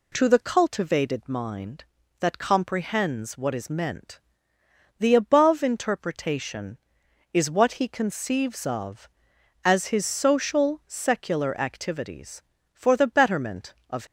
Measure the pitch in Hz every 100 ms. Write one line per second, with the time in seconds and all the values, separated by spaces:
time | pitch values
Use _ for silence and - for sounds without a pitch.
0 | _ - 254 240 - - 339 - 175 151
1 | 139 127 - 127 117 101 98 143 - _
2 | _ _ 175 - - 190 185 185 160 220
3 | 185 120 110 - 135 131 - 156 165 92
4 | - - _ _ _ _ _ _ _ _
5 | 226 240 214 285 311 311 269 240 - 202
6 | 175 - - 143 - 110 98 113 _ _
7 | _ _ _ 175 156 170 240 - 254 -
8 | 214 - - 262 269 - 139 117 98 101
9 | - _ _ _ _ _ 180 185 - 220
10 | - - 269 285 - 302 285 302 _ -
11 | - - - 160 143 - 131 - - 156
12 | 101 71 - - _ _ _ _ 247 254
13 | 269 - 254 170 120 90 - _ _ 127
14 | -